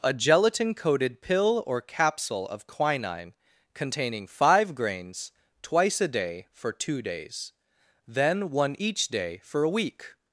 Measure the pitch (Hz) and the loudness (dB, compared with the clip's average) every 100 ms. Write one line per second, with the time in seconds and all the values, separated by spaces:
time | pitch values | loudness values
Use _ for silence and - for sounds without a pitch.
0 | 131 127 123 165 220 - 226 - 170 139 | 0 0 6 6 6 2 -2 0 0 2
1 | 127 123 - 185 208 233 - 123 - - | 0 -2 0 2 4 0 -2 -4 -4 2
2 | 156 - - 104 95 107 - - 151 139 | 2 2 -6 -6 -6 -10 -14 0 0 0
3 | 101 85 87 _ _ _ _ - 139 147 | -4 -6 -12 _ _ _ _ -8 -6 -2
4 | 127 110 95 - 147 190 208 127 110 92 | -4 -4 -10 2 6 6 4 -2 -2 -2
5 | 90 92 - _ _ _ - 160 196 - | -10 -12 -14 _ _ _ -2 2 2 0
6 | 180 117 90 87 - _ 120 - - 139 | -2 -2 -4 -8 -14 _ -8 -6 -6 -4
7 | 104 85 78 - - _ _ _ _ _ | -4 -8 -10 -12 -14 _ _ _ _ _
8 | - 117 147 190 190 139 143 139 208 202 | -8 0 2 2 -2 0 0 0 -4 -2
9 | - 110 87 87 - 151 156 214 165 - | -2 -2 -4 -8 -6 -2 0 0 -4 -8
10 | - _ _ | -20 _ _